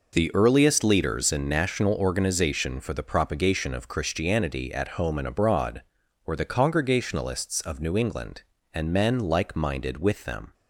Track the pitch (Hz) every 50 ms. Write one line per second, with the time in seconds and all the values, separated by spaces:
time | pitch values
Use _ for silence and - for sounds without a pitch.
0 | _ _ - 82 82 - - 98 104 120 131 143 143 151 143 - - 107 104 92
1 | 76 67 53 60 62 - 80 73 69 71 73 78 87 92 - - 107 101 104 -
2 | 98 92 87 92 95 95 90 85 90 76 69 - - 67 64 65 - - 73 69
3 | 71 - - 87 78 - - 73 92 95 92 - - 71 64 62 - - - -
4 | - - - - 80 87 101 113 104 76 69 65 64 65 - - - - - -
5 | 87 80 78 147 135 64 60 - 104 113 104 73 - 58 57 - - _ _ _
6 | _ _ _ _ _ - 80 76 78 - - 120 131 160 160 170 135 127 127 123
7 | - - - 78 60 65 64 - - - - - - 82 78 69 78 82 90 107
8 | 120 110 - 65 58 50 - - _ _ _ _ _ _ - 80 78 80 87 95
9 | 104 113 127 127 110 82 80 87 101 - - 82 78 71 69 67 62 65 64 69
10 | 82 101 107 - - - 58 52 53 98 _ _ _